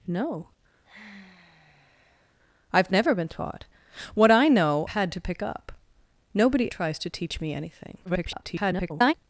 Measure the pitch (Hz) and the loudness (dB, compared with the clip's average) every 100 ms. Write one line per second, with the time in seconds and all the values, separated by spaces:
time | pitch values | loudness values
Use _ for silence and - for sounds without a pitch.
0 | - 175 302 175 - _ _ _ _ - | -4 -4 -4 -6 -12 _ _ _ _ -20
1 | 208 101 185 180 175 156 151 143 143 _ | -20 -20 -20 -20 _ _ _ _ _ _
2 | _ _ _ _ _ _ _ 180 185 185 | _ _ _ _ _ _ _ 0 4 2
3 | 240 196 165 - - - - _ _ - | 2 0 -2 -8 -10 -10 -20 _ _ -18
4 | - - 220 226 302 240 156 147 160 208 | -8 4 6 8 6 6 4 0 -2 -4
5 | 185 175 - 180 208 - - - _ _ | -4 -4 -8 -6 -8 -10 -16 -20 _ _
6 | _ _ _ 202 240 262 240 - 165 151 | _ _ _ 2 2 2 -2 -4 -6 -6
7 | 170 - 165 - 160 139 165 - - - | -10 -8 -8 -6 -6 -6 -10 -14 -20 -18
8 | - 180 165 - - 170 202 185 180 156 | -6 -4 -4 -10 -10 -4 -2 -2 -4 0
9 | 247 339 | 0 2